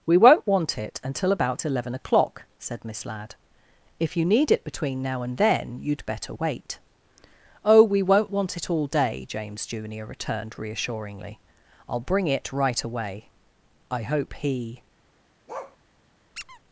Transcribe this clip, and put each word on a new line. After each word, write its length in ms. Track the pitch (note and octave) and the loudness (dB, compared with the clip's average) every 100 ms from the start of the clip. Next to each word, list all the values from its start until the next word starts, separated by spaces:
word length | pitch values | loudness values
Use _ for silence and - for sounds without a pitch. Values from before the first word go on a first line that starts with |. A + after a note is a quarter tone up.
| - | 4
"We 100 | F3 | 8
won't 300 | A#3 E4 - | 10 8 4
want 320 | F#3+ D#3+ - | 0 0 -4
it 200 | G#2+ - | -8 -6
until 280 | C3+ C3+ F#3 | -8 -2 0
about 320 | G3 B2+ A#2+ | 2 0 -2
eleven 300 | D3+ C3 B2 | -2 -2 -4
o'clock," 520 | B2+ - A3+ - - - _ | -8 2 4 4 -4 -20 _
said 260 | - A#2 | -10 -8
Miss 220 | A2+ A2 | -8 -10
Ladd. 300 | B2 G#2+ G#2+ - _ _ _ _ _ _ | -8 -8 -10 -16 _ _ _ _ _ _
"If 180 | D#3+ F3 | -2 0
you 80 | |
need 240 | E3 A3+ D4+ | 4 4 4
it 140 | G3+ | 2
between 400 | - - C#3+ C3 | 0 -6 -6 -4
now 180 | C3 C3 | -4 -4
and 160 | B2 B2+ | -6 0
then 400 | G#3+ C3+ B2 B2 | 2 2 -4 -8
you'd 240 | C#3+ D3 - | -4 -4 -4
better 260 | A2 - | -8 -8
wait." 480 | A#2 E3 B2 - - _ _ _ _ - _ - - | -4 -4 -4 -10 -18 _ _ _ _ -20 _ -20 -4
"Oh 180 | G#3 A3 | 6 8
we 180 | A3 G3+ | 8 4
won't 300 | F#3 G3 G#3+ | 4 4 4
want 240 | G3 F#3+ | -2 -2
it 140 | E3+ - | -6 -2
all 180 | E3 C#3+ | -2 0
day," 380 | D3+ B2 - C3 | 0 0 -2 -8
James, 380 | A2 G#2+ G#2 | -8 -8 -10
Junior, 400 | - A2+ G#2+ A2 | -8 -8 -8 -10
returned 520 | A2 - - A2 A2 - | -10 -8 -4 -4 -6 -8
reassuringly. 840 | A2 G#2 - A2 G#2 G2+ G2 G2+ _ _ _ - - | -8 -6 -6 -6 -8 -10 -12 -14 _ _ _ -20 -6
"I'll 100 | B2 | -6
bring 280 | C#3 G3 F3+ | 0 0 2
it 260 | C3+ - | 0 -2
right 280 | C3+ C3+ A#2+ | 0 0 0
away." 460 | A#2 A#2 G#2 G2+ - _ _ _ _ _ _ | -6 -6 -6 -8 -14 _ _ _ _ _ _
"I 120 | B2 | -6
hope 320 | A2 D3+ - | -2 -2 -2
he 500 | - D3 C3 A#2 B2 _ _ _ _ _ _ - - - _ _ _ _ _ _ - C6 B5+ _ | -4 -4 -4 -6 -12 _ _ _ _ _ _ -12 -12 -12 _ _ _ _ _ _ -18 -18 -20 _